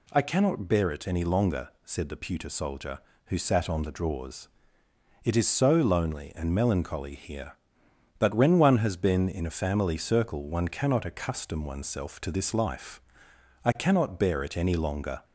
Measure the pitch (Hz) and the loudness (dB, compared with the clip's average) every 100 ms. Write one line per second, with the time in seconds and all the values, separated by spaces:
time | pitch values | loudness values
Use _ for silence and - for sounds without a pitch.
0 | _ 143 - 131 104 - 90 107 92 73 | _ 0 2 0 0 0 2 2 2 -2
1 | - 90 85 92 98 67 64 _ - - | -2 0 2 2 2 0 -6 _ -10 -6
2 | 76 73 - 85 76 - 73 69 71 69 | -6 -8 -6 -8 -6 -6 -6 -6 -10 -12
3 | _ _ _ 90 - 92 87 80 76 - | _ _ _ -4 0 0 2 -2 -4 -4
4 | 85 69 65 - - _ _ _ _ _ | -4 -4 -8 -14 -20 _ _ _ _ _
5 | _ _ 123 113 104 - 131 165 127 87 | _ _ 0 2 0 2 4 4 4 4
6 | 82 76 71 - 82 92 120 95 80 78 | 2 -4 -10 -4 0 2 4 2 0 -6
7 | 69 71 - 71 69 - _ _ _ _ | -8 -12 -12 -12 -12 -16 _ _ _ _
8 | _ _ 107 107 143 180 147 123 110 90 | _ _ 0 4 6 8 6 6 2 0
9 | 95 92 92 - 82 - 95 101 95 80 | 2 4 2 -2 -6 -2 0 2 0 -2
10 | - 113 110 76 73 85 87 - 143 123 | 2 2 2 -6 -4 -2 -2 -2 0 0
11 | 85 - - - - 80 73 69 69 69 | -2 -8 -8 -8 -6 -6 -6 -8 -8 -8
12 | 71 - - 87 - 110 107 64 - - | -10 -8 -4 -4 -2 -2 -2 -6 -14 -20
13 | _ - - - _ _ 120 - 175 190 | _ -20 -20 -20 _ _ -2 0 0 2
14 | 135 90 95 73 71 85 90 85 78 73 | 0 0 0 0 -4 -2 0 2 0 -4
15 | 69 65 _ | -8 -10 _